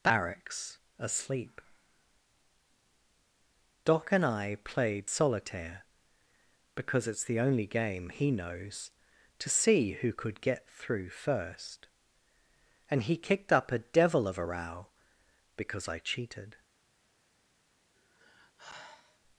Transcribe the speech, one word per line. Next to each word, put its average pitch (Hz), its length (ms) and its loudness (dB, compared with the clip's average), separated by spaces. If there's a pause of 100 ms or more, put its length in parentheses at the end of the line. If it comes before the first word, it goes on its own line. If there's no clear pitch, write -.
Barracks - 760 0 (180)
asleep. - 640 -4 (2250)
Doc 160 260 4
and 185 140 4
I 104 380 0
played 104 480 0
solitaire, 95 760 0 (920)
because 117 320 0
it's 104 160 -6
the 113 160 0
only 123 260 2
game 98 440 -2
he 143 220 0
knows 90 600 -6 (480)
to - 100 -8
see 143 440 4
who 113 200 -2
could - 300 -6
get - 260 -2
through 95 400 -4
first, - 760 -6 (1040)
and 135 140 2
he 165 120 0
kicked 190 380 2
up 131 180 2
a 120 60 0
devil 160 500 4
of 92 80 -4
a 90 80 -2
row 85 460 -6 (680)
because - 320 -6
I 82 120 -6
cheated. 107 560 -8 (2750)